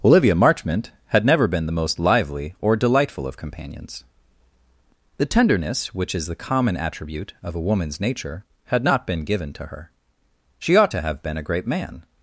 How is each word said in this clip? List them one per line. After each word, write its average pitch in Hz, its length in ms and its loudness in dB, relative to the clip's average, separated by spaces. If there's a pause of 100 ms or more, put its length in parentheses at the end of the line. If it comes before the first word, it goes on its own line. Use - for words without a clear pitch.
Olivia 131 300 8
Marchmont 95 560 2 (200)
had 107 140 2
never 135 240 4
been 82 200 -2
the 82 120 -2
most 80 200 -2
lively 85 600 0
or 107 160 2
delightful 123 520 0
of 65 100 -8
companions. - 680 -12 (1120)
The 147 100 0
tenderness 117 680 2
which 92 220 -4
is 80 100 -4
the 85 220 -8
common 127 280 0
attribute 78 580 -8 (100)
of 87 100 -8
a 85 80 -4
woman's 87 400 -2
nature 95 440 -6 (200)
had 123 180 0
not 135 220 0
been 82 200 -4
given 85 280 -4
to - 140 -12
her. 76 240 -14 (680)
She - 180 0
ought 208 160 4
to 90 100 -2
have 78 220 -4
been 78 140 -4
a 76 120 -8
great 90 180 -2
man. 135 380 -6 (180)